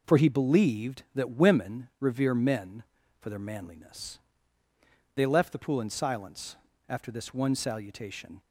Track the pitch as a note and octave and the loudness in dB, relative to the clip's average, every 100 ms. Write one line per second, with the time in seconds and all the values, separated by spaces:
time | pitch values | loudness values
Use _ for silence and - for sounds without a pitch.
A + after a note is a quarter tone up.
0 | - D3+ D#3 B2+ C3 E3+ F#3 G#2+ A#2 C3+ | 4 6 6 2 4 6 4 0 -8 -10
1 | - C3+ B2 A#2+ F#3 D3+ F#2 A#2 B2 _ | -10 -6 -6 4 6 6 2 -12 -14 _
2 | C3+ A#2+ C3+ B2 B2+ B2+ F#2 G#2+ - _ | -2 0 0 2 2 0 -4 -16 -20 _
3 | _ _ G#2+ G2+ G2+ G#2+ F2 D#2+ D#2+ - | _ _ -10 -8 -8 -8 -12 -16 -20 -16
4 | - - _ _ _ _ _ _ _ _ | -16 -16 _ _ _ _ _ _ _ _
5 | _ - C3+ D#3 F3 C#3 - C#3 A2 - | _ -2 4 4 2 -6 -4 -4 -4 -4
6 | C#3 A#2 F#2+ - - - _ _ _ B2+ | -4 -4 -8 -16 -16 -18 _ _ _ -8
7 | - A2+ - C3 C3+ C3 C3 A2 G2+ - | -8 -12 -8 -2 0 0 -2 -6 -12 -12
8 | G#2 - E2+ F#2+ _ | -12 -12 -16 -20 _